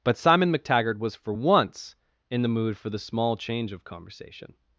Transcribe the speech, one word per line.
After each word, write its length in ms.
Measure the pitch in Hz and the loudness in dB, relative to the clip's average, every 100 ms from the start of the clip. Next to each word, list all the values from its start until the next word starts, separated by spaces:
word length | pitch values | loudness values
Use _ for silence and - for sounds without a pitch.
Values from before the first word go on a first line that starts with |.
But 140 | - 120 | 0 2
Simon 340 | 165 175 180 | 4 6 4
MacTaggart 460 | 156 - 123 113 107 | 2 2 2 2 -2
was 180 | 110 | -4
for 180 | - - | -4 -6
once 640 | 104 139 196 101 - - _ _ _ _ | -2 4 4 4 -6 -20 _ _ _ _
in 120 | 123 | -2
the 60 | 120 | 0
mood 300 | 113 113 104 | 0 -2 -4
for 120 | 110 | -6
the 80 | 104 | -8
small 380 | - 113 117 113 | -4 -2 0 -2
change 360 | - 117 113 | -4 -4 -6
of 120 | 95 | -10
conversation. 680 | - 85 85 - - - - _ _ | -14 -16 -16 -18 -18 -18 -20 _ _